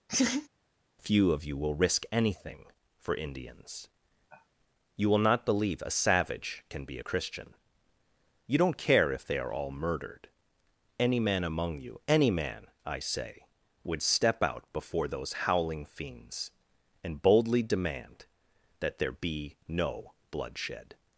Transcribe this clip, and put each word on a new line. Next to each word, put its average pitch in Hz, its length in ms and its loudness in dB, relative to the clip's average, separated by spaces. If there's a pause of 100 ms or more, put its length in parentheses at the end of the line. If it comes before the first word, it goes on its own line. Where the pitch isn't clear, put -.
(1000)
Few 101 320 4
of 78 140 -2
you 71 100 -4
will 73 200 -2
risk 87 360 2
anything 110 540 -2 (340)
for - 140 -2
Indians. 65 720 -10 (1080)
You 104 100 2
will 104 100 6
not 110 280 4
believe 104 360 0
a - 80 -8
savage - 800 0
can 71 140 -8
be 67 160 -10
a 60 60 -10
Christian. - 500 -6 (960)
You 131 100 0
don't 170 220 2
care 92 320 4
if 65 140 -6
they 73 120 -2
are 62 160 -4
all 69 180 -4
murdered. 78 580 -6 (680)
Any 123 200 2
man 98 240 2
among 82 380 -2
you 120 280 -14
any 151 220 6
man, 71 340 -2 (200)
I 71 140 -6
say - 460 -8 (400)
would 80 180 -4
step - 400 2
out 62 300 -4
before 78 340 -2
those 69 400 -6
howling 82 380 2
fiends 71 680 -12 (520)
and 80 200 -6
boldly 117 400 8
demand 80 640 -2 (560)
that 78 180 -4
there 67 140 -2
be 76 420 -6 (120)
no 78 460 -4 (180)
bloodshed. - 640 -8 (240)